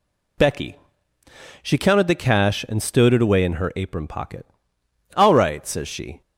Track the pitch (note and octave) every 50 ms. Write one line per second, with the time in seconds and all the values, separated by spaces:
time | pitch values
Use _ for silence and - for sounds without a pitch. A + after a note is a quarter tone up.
0 | _ _ _ _ _ _ _ _ D3+ C#3+ - - C#2+ A1+ - _ _ _ _ _
1 | _ _ _ _ _ _ - - - - - _ _ - C#3+ C#3 - F#3+ G3 G3+
2 | F#3+ E3+ F3 - - B2+ A2+ G2+ G2+ G2+ G2+ - - - G#2+ G#2+ - - - C3
3 | A#2+ A#2+ B2 A#2 A#2 G#2+ G2+ F#2+ F#2 F2 E2 D#2 F#2 F2 - - F#2+ - - F2
4 | D2+ - - - - _ - - - _ _ _ _ _ _ _ _ _ _ _
5 | _ _ - F#3 G3 G#3+ F3 B2 F#2+ D#2 D2 D2+ - - - - C#2+ - - -
6 | G#1+ B1 E2 _ _ _ _